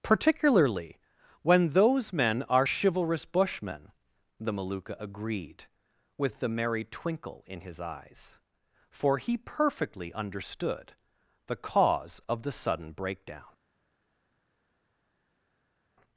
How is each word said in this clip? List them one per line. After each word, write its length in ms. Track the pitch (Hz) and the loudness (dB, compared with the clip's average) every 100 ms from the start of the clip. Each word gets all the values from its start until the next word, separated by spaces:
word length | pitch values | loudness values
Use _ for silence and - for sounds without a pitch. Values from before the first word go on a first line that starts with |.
"Particularly 920 | - 220 311 311 302 226 135 95 82 - _ _ _ _ | 4 4 4 4 4 6 4 0 -6 -16 _ _ _ _
when 260 | 151 180 170 | 4 4 6
those 420 | 156 220 269 226 | 6 6 4 -2
men 300 | 170 117 110 | 0 2 2
are 240 | - 127 | 2 2
chivalrous 600 | 135 - - 170 165 165 | 4 2 0 2 -2 -2
bushmen," 640 | - 185 190 - 101 73 73 _ _ _ _ _ | -2 0 0 -2 -8 -8 -14 _ _ _ _ _
the 140 | 110 | -4
Maluka 440 | 101 95 98 - 104 | -2 -4 -4 -6 -10
agreed, 680 | 104 98 110 107 85 - - _ _ _ _ - | -10 -8 -6 -6 -8 -16 -20 _ _ _ _ -4
with 200 | 139 - | -4 -2
the 100 | 120 | -4
merry 360 | 113 117 113 | -2 -2 -2
twinkle 580 | 107 - 170 165 - - - | -6 -6 -6 -6 -10 -14 -12
in 140 | 92 | -12
his 200 | 92 82 | -10 -8
eyes; 560 | 85 73 - - - - _ _ _ _ _ | -8 -10 -14 -20 -20 -20 _ _ _ _ _
for 260 | - 143 135 | -2 2 2
he 220 | - 233 | 0 -4
perfectly 760 | - - 302 - 147 95 87 | -4 0 0 2 -6 -6 -8
understood 800 | 104 104 95 - - 165 90 - _ _ _ _ _ - | -6 -6 -6 -10 -6 -4 -4 -10 _ _ _ _ _ -10
the 80 | |
cause 640 | 120 - 208 143 76 73 - - | -8 0 4 4 4 -2 -14 -6
of 160 | 117 | -4
the 80 | 139 | -4
sudden 400 | - 117 80 80 | -4 -2 -2 -4
breakdown. 560 | 78 95 98 - 73 - _ _ _ _ _ _ _ _ _ _ _ _ _ _ _ _ _ _ _ _ _ _ _ _ _ _ | -6 -6 -6 -12 -16 -18 _ _ _ _ _ _ _ _ _ _ _ _ _ _ _ _ _ _ _ _ _ _ _ _ _ _